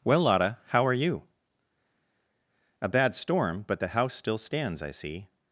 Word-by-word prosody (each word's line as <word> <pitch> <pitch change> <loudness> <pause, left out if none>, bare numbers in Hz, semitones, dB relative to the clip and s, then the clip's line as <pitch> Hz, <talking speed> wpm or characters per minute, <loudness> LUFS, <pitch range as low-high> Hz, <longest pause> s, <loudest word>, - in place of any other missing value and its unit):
Well, 155 - +5
Lotta, 95 - +3
how 120 +1 +4
are 130 - +3
you? 150 +8 0 1.6
A - - -2
bad - - +4
storm, 95 +6 -1
but 100 - -2
the 95 - -1
house 120 +5 0
still 110 0 -2
stands, 110 - -3
I 75 -1 -7
see. 85 +9 -8
110 Hz, 165 wpm, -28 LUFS, 90-130 Hz, 1.6 s, Well